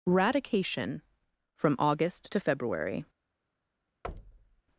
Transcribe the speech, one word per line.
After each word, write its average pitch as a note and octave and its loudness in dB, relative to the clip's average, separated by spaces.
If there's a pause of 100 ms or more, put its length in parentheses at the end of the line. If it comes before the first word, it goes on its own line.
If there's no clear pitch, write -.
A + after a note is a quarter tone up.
Radication F#3 0 (560)
from D3 2
August D3+ 0
to G3+ 0
February. A2+ -2 (1700)